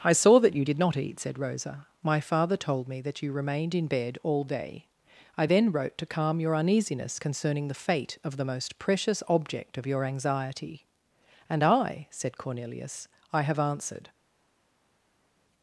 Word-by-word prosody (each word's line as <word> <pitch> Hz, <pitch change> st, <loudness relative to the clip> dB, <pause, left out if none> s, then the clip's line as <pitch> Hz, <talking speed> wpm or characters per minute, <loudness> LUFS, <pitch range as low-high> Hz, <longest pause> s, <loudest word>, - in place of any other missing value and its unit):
"I 170 Hz, -, +7 dB
saw 205 Hz, +9 st, +10 dB
that 225 Hz, -, +5 dB
you 140 Hz, -1 st, +1 dB
did 150 Hz, +3 st, -1 dB
not 175 Hz, -4 st, +3 dB
eat," 135 Hz, -, -5 dB
said -, -, -6 dB
Rosa; 140 Hz, +1 st, -6 dB, 0.2 s
"my 155 Hz, -2 st, +2 dB
father 165 Hz, +5 st, +2 dB
told 135 Hz, -8 st, -3 dB
me 130 Hz, -1 st, -8 dB
that 145 Hz, +1 st, -7 dB
you 145 Hz, -2 st, -4 dB
remained 145 Hz, +5 st, -2 dB
in 165 Hz, -3 st, 0 dB
bed 125 Hz, -4 st, -2 dB
all 145 Hz, -3 st, 0 dB
day. -, -, -7 dB, 0.5 s
I 155 Hz, -, +2 dB
then 195 Hz, +7 st, +5 dB
wrote 140 Hz, -5 st, -3 dB
to 165 Hz, -, -5 dB
calm 155 Hz, +1 st, -1 dB
your 160 Hz, 0 st, +1 dB
uneasiness 160 Hz, -, +1 dB
concerning 145 Hz, 0 st, -2 dB
the 135 Hz, -, -8 dB
fate 165 Hz, -9 st, -1 dB
of 155 Hz, -4 st, -6 dB
the 140 Hz, -1 st, -3 dB
most 130 Hz, -1 st, -5 dB
precious 195 Hz, +1 st, 0 dB
object 165 Hz, -5 st, -1 dB
of 130 Hz, +1 st, -7 dB
your 135 Hz, -1 st, 0 dB
anxiety." 135 Hz, 0 st, -4 dB, 0.6 s
"And 155 Hz, -2 st, +1 dB
I," 220 Hz, -, +3 dB
said 130 Hz, -, -6 dB
Cornelius, 120 Hz, -, -9 dB, 0.2 s
"I 155 Hz, -2 st, +2 dB
have 155 Hz, +1 st, 0 dB
answered. 145 Hz, -1 st, -3 dB
150 Hz, 175 wpm, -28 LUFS, 135-165 Hz, 0.6 s, saw